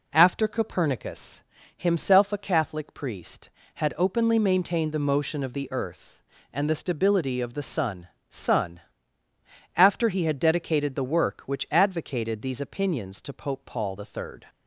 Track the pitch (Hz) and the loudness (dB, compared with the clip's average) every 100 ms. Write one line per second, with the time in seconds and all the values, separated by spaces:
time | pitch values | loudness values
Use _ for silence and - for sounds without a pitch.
0 | _ 156 180 - 214 - 220 - 156 127 | _ 6 6 4 -2 0 -2 0 0 0
1 | 98 85 - - _ _ - _ 175 170 | -6 -10 -16 -20 _ _ -20 _ 0 0
2 | - 190 202 208 - 170 156 151 147 - | 6 6 6 -4 0 0 0 -6 -8 -8
3 | 135 98 - - - _ _ - - - | -6 -6 -10 -20 -20 _ _ -4 -4 0
4 | 185 233 226 226 202 185 175 170 156 151 | 0 2 2 2 2 0 0 -2 -2 0
5 | 143 143 143 147 131 135 139 131 95 87 | 0 0 0 -4 -4 -6 -4 -4 -4 -10
6 | - _ _ _ _ 135 147 151 - 156 | -20 _ _ _ _ -4 -2 -2 -2 0
7 | 196 202 139 123 120 131 - - 123 92 | 2 2 0 -2 -4 -6 -6 -4 -4 -4
8 | 87 _ _ - - 180 87 85 _ _ | -14 _ _ -8 0 2 0 -10 _ _
9 | _ _ _ _ _ - _ - 190 - | _ _ _ _ _ -20 _ 6 6 6
10 | 233 180 160 139 165 165 - 156 143 135 | -2 2 0 2 2 2 0 0 0 -2
11 | 131 165 113 - - 135 - 156 202 175 | 0 2 0 -2 -6 -6 0 2 2 0
12 | - 127 113 110 131 127 139 - 196 143 | -4 -4 -2 -4 -4 -4 -6 -4 -2 -2
13 | 95 98 - - 147 139 - 120 104 98 | -4 -10 -12 -8 -6 -6 -8 -6 -4 -6
14 | 104 110 85 67 - _ | -10 -8 -8 -10 -20 _